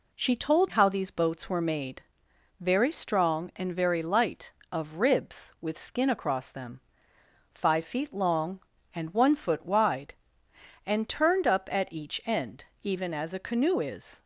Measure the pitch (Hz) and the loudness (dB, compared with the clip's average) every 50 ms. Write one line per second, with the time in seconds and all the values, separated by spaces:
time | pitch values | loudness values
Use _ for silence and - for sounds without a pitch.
0 | _ _ _ - - - 247 - - - 302 330 381 - - 226 202 196 196 196 | _ _ _ -4 0 0 0 0 2 4 4 4 4 4 6 4 6 6 4 0
1 | 190 - _ - 170 165 165 - - - 185 175 170 160 156 151 135 131 135 - | -4 -4 _ 0 0 0 0 -4 -6 -4 -2 -2 0 0 -2 -2 -6 -8 -10 -14
2 | _ _ _ _ _ _ _ _ _ _ _ _ 180 180 185 196 233 294 339 - | _ _ _ _ _ _ _ _ _ _ _ _ 0 2 4 4 2 2 0 -4
3 | - - 220 196 180 165 160 156 175 175 _ - 190 185 175 180 180 180 175 165 | -4 0 2 2 4 4 2 0 -4 -8 _ -6 -4 -4 0 0 0 2 2 0
4 | 160 165 190 226 247 160 95 _ - - _ _ - _ - 160 151 151 156 165 | 0 0 2 2 2 0 -4 _ -16 -18 _ _ -14 _ -6 -6 -6 -6 -4 0
5 | 214 277 262 147 98 - - - - - _ _ - 160 160 - - - _ 240 | 2 2 2 2 0 -6 -16 -16 -16 -18 _ _ -8 -6 -6 -6 -12 -8 _ 0
6 | 262 269 240 - - 156 135 127 - - - 135 127 120 123 131 _ _ _ _ | 0 0 0 0 -2 -2 -2 -2 -4 -8 -12 -12 -12 -12 -12 -16 _ _ _ _
7 | _ _ _ _ _ _ _ _ _ _ _ - - 165 156 160 165 - - 247 | _ _ _ _ _ _ _ _ _ _ _ 0 2 2 2 2 -2 -2 -4 -4
8 | 294 - - 202 196 175 165 160 156 170 190 190 _ _ _ _ _ _ - 170 | -4 -4 -4 -2 0 2 2 0 0 -4 -8 -12 _ _ _ _ _ _ -8 -8
9 | 160 165 175 220 254 277 302 - - 185 160 147 - - 190 214 220 190 139 131 | -8 -4 2 4 4 4 4 2 2 -2 -2 -2 -2 0 2 2 2 2 0 -2
10 | 143 - - _ _ _ _ _ _ _ _ - - - - _ _ 190 208 220 | -8 -14 -20 _ _ _ _ _ _ _ _ -20 -20 -20 -20 _ _ -2 -2 -2
11 | 220 - - - 302 330 370 381 330 262 190 190 - - - 196 190 - 165 160 | 0 -2 0 2 4 4 4 4 2 2 2 2 0 -2 -2 -2 -2 -2 -6 -10
12 | 151 - - - - 226 226 175 131 110 98 - - _ _ _ - 202 190 180 | -8 -6 -8 -8 -4 -2 -2 -2 -2 -4 -10 -16 -20 _ _ _ -4 -4 -2 -2
13 | 185 175 165 147 156 165 185 190 - - 240 233 262 339 370 202 151 135 101 90 | -2 -4 -4 -4 -4 -4 -6 -8 -6 -2 0 2 2 2 2 0 -2 -4 -6 -10
14 | - - - - _ | -14 -18 -20 -20 _